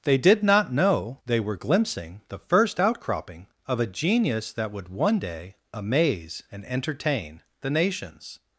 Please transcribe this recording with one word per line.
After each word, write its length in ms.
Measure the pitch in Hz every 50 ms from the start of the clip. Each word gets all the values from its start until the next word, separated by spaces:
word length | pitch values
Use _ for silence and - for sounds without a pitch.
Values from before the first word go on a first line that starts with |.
| _
They 140 | 151 135
did 260 | 127 123 180 220 208 208
not 300 | 196 196 208 196 135 127
know 480 | 127 170 202 170 98 90 110 131 - _
they 140 | 123 120 117
were 160 | 104 104 104
glimpsing 680 | 87 - 104 156 214 226 - - - 85 80 92 104 _ _
the 100 | 101 95
first 400 | _ _ 170 196 226 208 - -
outcropping 680 | 185 214 240 - - - 101 80 - - 85 85 95 _ _ _ _
of 120 | - 127 113
a 80 | 120
genius 640 | 104 - - 147 175 220 247 226 151 113 110 - - -
that 180 | - 110 107
would 180 | 104 101 90 87
one 300 | 92 101 147 202 226 196
day 360 | 120 87 82 80 87 95 - _ _ _ -
amaze 680 | 113 101 104 123 151 170 151 107 85 82 80 - - - _
and 140 | - 101 104
entertain 800 | - 127 131 - - 143 - - 156 143 113 87 76 78 82 _ _ _ _
the 80 | - 135
nations. 720 | 143 156 175 196 185 - - 82 80 - - - - _ _ _ _